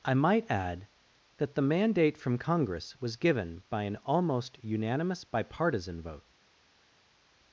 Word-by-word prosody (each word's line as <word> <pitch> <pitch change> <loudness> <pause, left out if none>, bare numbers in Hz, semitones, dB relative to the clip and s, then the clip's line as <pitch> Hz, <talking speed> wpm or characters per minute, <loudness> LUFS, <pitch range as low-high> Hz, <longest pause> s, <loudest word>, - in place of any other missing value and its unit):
I 130 - +2
might 200 +12 +4
add 90 0 -2 0.5
that 145 -1 -3
the 150 - +2
mandate 165 +2 +4
from 125 -2 -1
Congress 145 -1 -1
was 120 -3 -4
given 110 - +1
by 105 -3 -2
an 100 +1 -4
almost 140 -6 +1
unanimous 120 +12 -2
bipartisan 110 - -2
vote. 80 -3 -13
130 Hz, 130 wpm, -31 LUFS, 105-165 Hz, 0.5 s, might